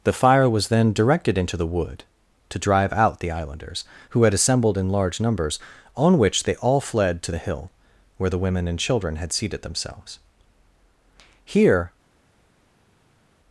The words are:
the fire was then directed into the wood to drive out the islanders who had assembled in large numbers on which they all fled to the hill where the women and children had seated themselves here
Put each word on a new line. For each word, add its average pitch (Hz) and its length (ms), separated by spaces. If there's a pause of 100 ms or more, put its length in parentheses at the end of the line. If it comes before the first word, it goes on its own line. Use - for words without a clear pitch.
the 101 100
fire 131 360
was 107 200
then 113 240
directed 113 440
into 90 200
the 85 80
wood 82 380 (460)
to - 100
drive 98 320
out 104 280
the 85 120
islanders 80 520 (260)
who 117 140
had 107 100
assembled 113 440
in 95 120
large 95 300
numbers 98 400 (380)
on 165 220
which 98 260
they 92 100
all 127 260
fled 92 420
to - 80
the 85 100
hill 80 320 (480)
where 92 120
the 90 80
women 90 300
and 85 100
children 92 380
had 82 160
seated - 300
themselves - 560 (1300)
here 110 480 (1600)